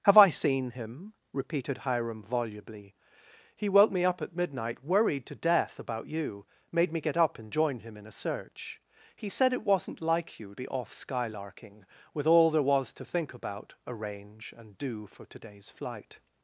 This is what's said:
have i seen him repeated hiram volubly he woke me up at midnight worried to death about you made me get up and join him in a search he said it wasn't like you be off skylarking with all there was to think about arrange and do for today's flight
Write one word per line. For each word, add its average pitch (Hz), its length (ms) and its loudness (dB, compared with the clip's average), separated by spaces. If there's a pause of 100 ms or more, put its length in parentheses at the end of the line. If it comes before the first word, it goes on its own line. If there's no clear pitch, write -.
have 196 120 10
i 202 120 10
seen 135 420 0
him 127 420 -10 (180)
repeated 139 480 -4
hiram 117 440 -2
volubly 107 720 -4 (600)
he 208 140 -2
woke 196 240 8
me 180 140 2
up 180 160 2
at 170 140 -6
midnight 135 460 -4
worried 160 440 2
to 143 100 -10
death 151 420 0
about 113 300 -6
you 139 380 -4 (260)
made 165 220 0
me 165 80 -4
get 147 160 -2
up 170 200 2
and 110 140 -12
join 151 280 0
him 107 180 -12
in 104 100 -12
a 104 40 -12
search - 680 -8 (360)
he - 120 -8
said 262 240 2
it 220 140 -4
wasn't - 360 0
like 165 380 -2
you 101 160 -12
be 123 140 -8
off 123 220 -4
skylarking 107 920 -6 (300)
with 143 100 -2
all 165 240 8
there 151 140 2
was 135 300 2
to 131 120 -10
think 165 300 -4
about 104 400 -8 (100)
arrange 104 720 -8
and 110 200 -16
do 110 280 -4
for 107 220 -16
today's 104 420 -14
flight 120 500 -10 (240)